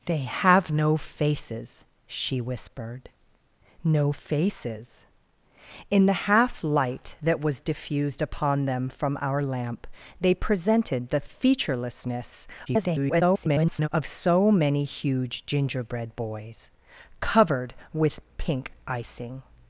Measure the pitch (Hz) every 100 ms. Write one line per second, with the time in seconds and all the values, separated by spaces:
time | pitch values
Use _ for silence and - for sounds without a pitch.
0 | - 160 127 - 190 185 180 151 156 156
1 | - - 151 147 - 113 117 - - _
2 | _ - - 131 120 123 - - 113 123
3 | - _ _ _ _ _ _ - 160 156
4 | 143 147 - 147 185 - 120 110 120 -
5 | - _ _ _ _ _ - - - 202
6 | 190 185 - 208 247 - 156 147 127 135
7 | - - 151 139 151 135 - 151 - 143
8 | 143 - 151 - 147 139 135 127 127 -
9 | 143 139 139 139 139 127 120 113 - -
10 | - - 180 185 - 202 175 226 - 127
11 | 123 147 - - 254 269 - 123 123 -
12 | 123 120 - - - - - 170 180 156
13 | 139 170 175 196 165 147 160 - 151 160
14 | - - 180 180 202 202 147 143 143 -
15 | 143 131 127 - - 147 139 131 117 120
16 | 117 117 110 107 107 113 - _ _ -
17 | - - - 220 175 131 123 - - 156
18 | 156 - _ - - 135 - - - 123
19 | 117 - 120 131 - -